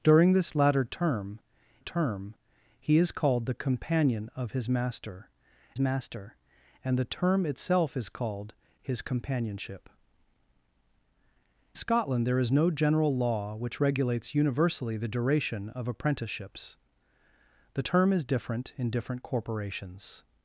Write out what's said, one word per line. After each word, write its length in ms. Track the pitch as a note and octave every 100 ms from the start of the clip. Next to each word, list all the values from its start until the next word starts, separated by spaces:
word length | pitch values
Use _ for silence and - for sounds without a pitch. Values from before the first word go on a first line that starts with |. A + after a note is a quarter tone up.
During 300 | D#3 D#3 F3
this 220 | F#3 F3
latter 280 | D3 C#3+ C3+
term 560 | B2 - E3+ A2+ G2 G#2 _ _ _ _
term, 560 | - E3+ C#3+ G2 G2+ - _ _ _ _
he 160 | - D3+
is 160 | F3
called 320 | - D3 B2
the 100 | A#2
companion 760 | A#2+ C3+ B2+ - E3 D3 A2+ G#2+
of 180 | - A#2+
his 140 | C3 A2+
master 640 | B2+ B2 - G#2+ F#2 - _ _ _ _ -
master, 580 | C3+ C3+ - A2+ G2 _ _ _ _ _
and 140 | C3 B2+
the 60 |
term 420 | B2 - F3+ F#3+
itself 520 | E3+ C3+ - F3+ D#3 C3+
is 100 | G#2+
called 460 | - A#2+ G2+ G#2 _ _ _
his 220 | - B2+
companionship. 880 | - B2+ - B2+ A2+ G2+ - G2 - _ _ _ _ _ _ _ _ _ _ _ _ _ _ _ _ _ _
Scotland, 520 | - - A#3 F3 B2 A#2+
there 120 | B2+
is 120 | B2
no 200 | C#3 E3+
general 460 | D3+ D3+ D#3 D3+ C3
law 380 | A#2+ A2 G#2
which 240 | A2 A#2+ -
regulates 560 | C#3 C3+ B2+ A#2+ -
universally 640 | D3 D3+ B2 E3 - A#2 A2
the 120 | A2
duration 600 | A#2+ A#2+ D3+ - G#2+ G2+
of 180 | B2+ A#2+
apprenticeships. 880 | A#2 D3+ C#3 A2 - G2 - - - _ _ _ _ _ _ _ _ _
The 80 | -
term 340 | - F3+ F#3+
is 100 | F#3+
different 480 | C3 B2+ - A#2 - -
in 120 | A#2+
different 320 | A#2 - B2
corporations. 1000 | - B2 A2 A2 G2+ - F#2+ F#2+ - - _ _